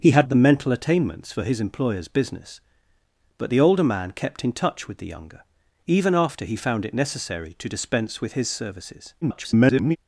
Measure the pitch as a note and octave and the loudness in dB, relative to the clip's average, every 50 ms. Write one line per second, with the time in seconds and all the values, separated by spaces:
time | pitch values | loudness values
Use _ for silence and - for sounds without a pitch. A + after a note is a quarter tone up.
0 | - E3 B2+ D3 C#3+ B2+ C#3 B2 B2+ C#3+ D3 C#3 - C#3 B2 - - D3+ E3+ F3+ | 6 6 6 6 4 4 4 6 6 6 6 4 2 -4 -4 -2 0 0 0 0
1 | D3 F#2 D#2+ - - - - - G2+ A2 C3 A2 A2 F#2+ - - C3+ A#2+ G#2 F#2 | 0 -2 -4 -10 -14 -10 -8 -6 -4 -4 -2 -4 -4 -6 -4 -4 -4 -4 -2 -4
2 | E2 - _ C#3 B2 - - F2 E2+ - - - _ _ _ _ _ _ _ _ | -8 -2 _ -2 -2 -2 -6 -14 -14 -18 -20 -20 _ _ _ _ _ _ _ _
3 | _ _ _ _ _ _ _ _ A#2+ - A#2+ B2+ D3 E3+ G3 F#3 F3 B2+ G#2 F#2+ | _ _ _ _ _ _ _ _ -4 0 2 4 6 6 4 4 2 0 0 -2
4 | F2+ F2+ - - - C3+ _ - - B2 A#2+ - F#3 E3+ - - - - G2+ - | -6 -8 -8 -8 -8 -8 _ -4 -6 -6 -4 -2 -4 -4 -4 -6 -14 -14 -14 -12
5 | - E2+ E2 D2+ D#2+ D#2+ - - _ _ _ _ _ _ _ _ _ - E3+ G3 | -12 -14 -14 -14 -16 -18 -20 -20 _ _ _ _ _ _ _ _ _ 0 0 2
6 | F#3 G3 F3+ F3 E3+ D3+ - - - - A2 - - C3 A#2 G#2+ G2 G#2+ - B2 | 4 2 2 2 0 0 -4 -8 -8 -8 -6 -4 -2 -2 -2 -2 -4 -4 -2 -2
7 | C#3 C#3 - A#2+ - - F#2+ E2+ E2 D#2+ F2 _ - A2 - - - _ - A#2 | -2 -2 -4 -10 -8 -6 -6 -6 -8 -10 -14 _ -10 -8 -8 -8 -4 _ -2 -2
8 | A2+ G#2+ - - - G#2+ - C3+ A#2+ - - - A#2 G#2 F#2+ F#2 - - - - | -2 -4 -6 -8 -8 -6 -4 -4 -4 -4 -6 -8 -8 -10 -10 -14 -18 -18 -20 -20
9 | - - _ _ F3 C#3 - - - - - A2+ B2 C3+ B2+ C3+ - D3+ E3 _ | -20 -20 _ _ -4 -4 -4 -6 -4 2 4 6 6 6 6 4 0 0 -2 _
10 | _ | _